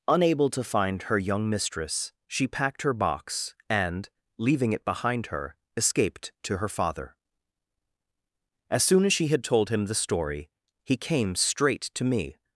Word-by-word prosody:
Unable 160 Hz, -3 st, +5 dB
to 130 Hz, 0 st, -3 dB
find 95 Hz, -3 st, -1 dB
her 105 Hz, -, +1 dB
young 100 Hz, +2 st, -1 dB
mistress, 85 Hz, -7 st, -2 dB, 0.2 s
she 135 Hz, -, 0 dB
packed 135 Hz, +1 st, -2 dB
her 140 Hz, -2 st, +1 dB
box, 115 Hz, -, -2 dB, 0.2 s
and, 95 Hz, -3 st, -1 dB, 0.3 s
leaving 125 Hz, -1 st, +2 dB
it -, -, -4 dB
behind 120 Hz, -2 st, -2 dB
her, 70 Hz, -4 st, -7 dB, 0.2 s
escaped -, -, +1 dB
to -, -, -2 dB
her -, -, -3 dB
father. -, -, -4 dB, 1.5 s
As -, -, +3 dB
soon 185 Hz, +1 st, +7 dB
as 200 Hz, -, +5 dB
she 165 Hz, -5 st, +3 dB
had 155 Hz, -5 st, +2 dB
told 110 Hz, 0 st, +2 dB
him 105 Hz, -2 st, 0 dB
the 110 Hz, -, -4 dB
story, 75 Hz, -8 st, -1 dB, 0.4 s
he 130 Hz, -, +1 dB
came 115 Hz, -, -1 dB
straight -, -, +2 dB
to 125 Hz, -, -3 dB
me. 120 Hz, -8 st, -1 dB
110 Hz, 160 wpm, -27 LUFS, 95-135 Hz, 1.5 s, soon